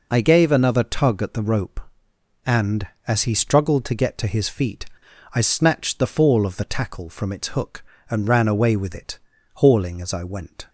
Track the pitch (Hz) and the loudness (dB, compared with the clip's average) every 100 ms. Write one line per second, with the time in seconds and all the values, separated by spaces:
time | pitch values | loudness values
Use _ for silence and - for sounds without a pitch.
0 | _ 123 110 170 165 139 127 123 113 - | _ 0 4 4 6 4 4 2 -2 0
1 | 135 98 104 - 107 110 92 - - _ | 0 0 -4 -4 -2 -2 -2 -10 -12 _
2 | _ _ _ _ - 117 101 107 - _ | _ _ _ _ -2 0 0 -4 -6 _
3 | - 107 - 107 - 143 151 143 - 113 | -6 -4 -2 -4 2 2 2 -2 -2 -4
4 | 127 - 104 107 101 - 127 - - - | -4 -2 -4 -4 -4 -4 -4 -4 -16 -18
5 | _ - - 123 113 - 160 - - - | _ -20 -8 -4 -2 2 0 0 -8 -4
6 | 127 - 156 117 98 - 101 - 117 - | -4 2 4 4 0 -4 -4 -4 -4 -8
7 | 85 - 101 98 - 139 - - - _ | -14 -8 -8 -6 -6 -6 -6 -12 -20 _
8 | _ 110 104 120 110 104 117 107 95 - | _ -4 2 2 2 2 2 0 -4 -10
9 | - - _ _ _ - 139 113 90 87 | -14 -18 _ _ _ 4 4 6 0 -8
10 | 90 87 90 98 80 - - | -8 -8 -8 -10 -12 -18 -20